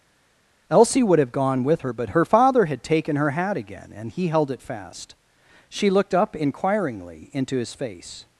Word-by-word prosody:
Elsie 235 Hz, +3 st, +6 dB
would 175 Hz, -8 st, +4 dB
have 135 Hz, -5 st, +1 dB
gone 135 Hz, -2 st, -1 dB
with 160 Hz, +5 st, 0 dB
her, 130 Hz, -, -6 dB
but 120 Hz, 0 st, -7 dB
her 165 Hz, 0 st, +3 dB
father 235 Hz, +3 st, +5 dB
had 135 Hz, -4 st, -7 dB
taken 160 Hz, -1 st, -1 dB
her 150 Hz, +1 st, 0 dB
hat 185 Hz, +6 st, -3 dB
again, 100 Hz, -5 st, -12 dB
and 110 Hz, +2 st, -12 dB
he 180 Hz, +4 st, -4 dB
held 155 Hz, -3 st, 0 dB
it 125 Hz, -, -9 dB
fast. -, -, -13 dB, 0.5 s
She 205 Hz, -, 0 dB
looked 195 Hz, 0 st, +1 dB
up 185 Hz, +4 st, +1 dB
inquiringly 140 Hz, -, -4 dB
into 135 Hz, -2 st, -4 dB
his 115 Hz, -3 st, -6 dB
face. 115 Hz, -11 st, -12 dB
150 Hz, 185 wpm, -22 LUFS, 125-185 Hz, 0.5 s, Elsie